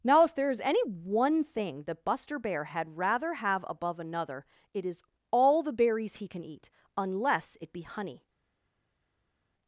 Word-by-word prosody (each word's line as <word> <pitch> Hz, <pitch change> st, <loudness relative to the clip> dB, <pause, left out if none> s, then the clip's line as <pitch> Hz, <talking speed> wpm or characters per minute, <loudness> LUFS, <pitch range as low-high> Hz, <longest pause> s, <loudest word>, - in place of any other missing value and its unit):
Now 290 Hz, +6 st, +9 dB
if 330 Hz, -1 st, +2 dB
there 275 Hz, -2 st, +1 dB
is 260 Hz, -4 st, -2 dB
any 265 Hz, -1 st, +3 dB
one 235 Hz, -, +2 dB
thing 210 Hz, -, -6 dB
that 165 Hz, +1 st, -8 dB
Buster 285 Hz, +4 st, -2 dB
Bear 185 Hz, -, -3 dB
had 160 Hz, 0 st, -6 dB
rather 245 Hz, -, +1 dB
have 195 Hz, -, 0 dB
above 175 Hz, +1 st, -5 dB
another, 165 Hz, -5 st, -6 dB, 0.3 s
it 195 Hz, -2 st, -4 dB
is 180 Hz, -1 st, -5 dB, 0.3 s
all 270 Hz, +7 st, +7 dB
the 300 Hz, -2 st, -4 dB
berries 225 Hz, -2 st, +2 dB
he 205 Hz, -, -9 dB
can 180 Hz, -1 st, -10 dB
eat, 155 Hz, -3 st, -15 dB, 0.3 s
unless 195 Hz, -, 0 dB
it 160 Hz, -1 st, -14 dB
be 175 Hz, -, -10 dB
honey. 185 Hz, +1 st, -9 dB
200 Hz, 165 wpm, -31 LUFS, 170-260 Hz, 0.3 s, Now